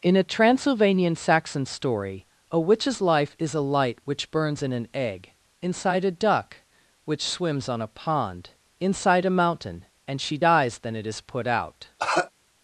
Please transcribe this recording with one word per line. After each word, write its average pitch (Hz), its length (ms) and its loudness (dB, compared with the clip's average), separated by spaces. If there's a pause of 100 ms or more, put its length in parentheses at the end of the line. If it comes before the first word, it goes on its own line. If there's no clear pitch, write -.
In 180 140 4
a 190 80 4
Transylvanian 208 920 4
Saxon 156 520 0
story 98 580 -4 (240)
a 165 100 0
Witch's 214 420 0
"life" 160 360 2
is 160 160 -4
a 156 80 -2
light 139 420 0
which - 280 -8
burns 151 320 -2
in 131 100 -2
an 117 220 -4
egg, 104 380 -6 (280)
inside 180 420 -2
a 196 60 0
duck, 170 480 0 (480)
which 151 160 -4
swims 151 480 -4
on 117 120 -4
a 110 60 -4
pond, 104 640 -4 (300)
inside 185 460 2
a 190 40 2
mountain, 170 560 -2 (220)
and 139 120 -6
she 147 200 -6
dies 151 420 2
then 113 160 -8
it 110 100 -6
is 110 160 -8
put 123 280 -6
out. 104 400 -4 (760)